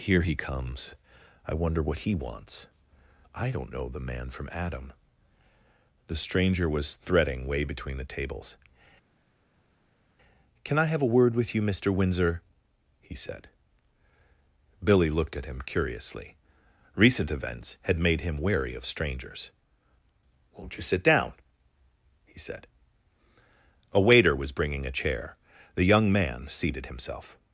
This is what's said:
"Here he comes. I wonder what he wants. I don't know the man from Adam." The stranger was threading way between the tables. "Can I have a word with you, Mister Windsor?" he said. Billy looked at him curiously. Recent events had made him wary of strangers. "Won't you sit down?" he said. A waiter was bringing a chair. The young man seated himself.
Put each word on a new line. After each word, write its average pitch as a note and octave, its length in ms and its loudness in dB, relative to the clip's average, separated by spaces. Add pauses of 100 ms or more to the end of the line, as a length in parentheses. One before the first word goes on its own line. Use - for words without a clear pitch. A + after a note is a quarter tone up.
"Here F2+ 220 4
he E2 120 0
comes. B1+ 600 -8 (500)
I - 60 -6
wonder E2 300 0
what D2+ 280 -4
he G#2 40 0
wants. A#1 540 -8 (680)
I B2 160 -4
don't C2 220 -6
know B1+ 180 -6
the B1+ 180 -8
man B1 220 -8
from - 200 -10
Adam." D2 440 -8 (1120)
The E2 80 -6
stranger F#2 540 2
was D2+ 260 0
threading C#2 500 2
way C#2+ 200 -2
between C#2+ 320 -8
the C2 180 -10
tables. C2 400 -8 (2000)
"Can D3 160 0
I D#3+ 60 2
have D#3 160 -2
a A#2+ 120 2
word B2 220 6
with A#2+ 180 0
you, A2 80 2
Mister G2+ 300 0
Windsor?" F2+ 500 2 (600)
he - 140 -14
said. - 340 -8 (1300)
Billy F#2+ 280 6
looked D#2 260 -2
at C#2+ 80 -6
him B1+ 220 -10
curiously. - 720 -6 (580)
Recent A2 360 6
events A#1+ 500 -6
had F2 180 0
made E2 220 2
him D#2+ 160 -4
wary D2 360 -2
of B1 120 -10
strangers. - 680 -6 (1000)
"Won't - 240 -14
you - 40 -6
sit F#2 220 0
down?" D3+ 300 4 (920)
he - 140 -18
said. - 260 -10 (1300)
A G2+ 80 6
waiter G2 380 8
was C#2 180 -6
bringing D2 300 -2
a C2 120 -6
chair. B1 380 -4 (400)
The F#2 160 4
young G#2+ 220 6
man C#2 340 -2
seated C2 380 -2
himself. - 520 -6 (160)